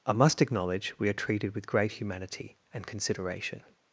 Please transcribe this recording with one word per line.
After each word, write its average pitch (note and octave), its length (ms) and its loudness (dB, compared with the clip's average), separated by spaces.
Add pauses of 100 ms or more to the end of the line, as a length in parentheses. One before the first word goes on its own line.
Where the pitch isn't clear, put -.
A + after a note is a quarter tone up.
I G#2+ 100 2
must C3 280 6
acknowledge F#2+ 560 2
we G#2 120 2
are G2+ 40 2
treated G#2 400 0
with G#2+ 140 -6
great G#2+ 240 2
humanity F#2+ 680 -8 (160)
and G2 140 -10
consideration. F#2+ 760 -6 (300)